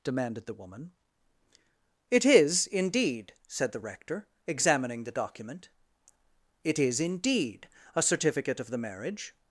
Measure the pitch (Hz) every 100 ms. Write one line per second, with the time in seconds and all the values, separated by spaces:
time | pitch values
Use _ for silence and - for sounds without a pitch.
0 | - 127 123 113 110 101 92 101 170 _
1 | _ _ _ _ _ _ _ _ _ _
2 | _ 247 247 247 147 180 - 196 185 233
3 | 202 117 101 - _ - 127 113 104 -
4 | - 180 - _ - 139 175 139 127 117
5 | 117 123 104 - 110 170 - _ _ _
6 | - _ _ _ _ _ 160 151 131 120
7 | 170 180 247 254 127 95 - - - -
8 | - 170 156 139 131 131 117 120 113 95
9 | 135 208 - _ _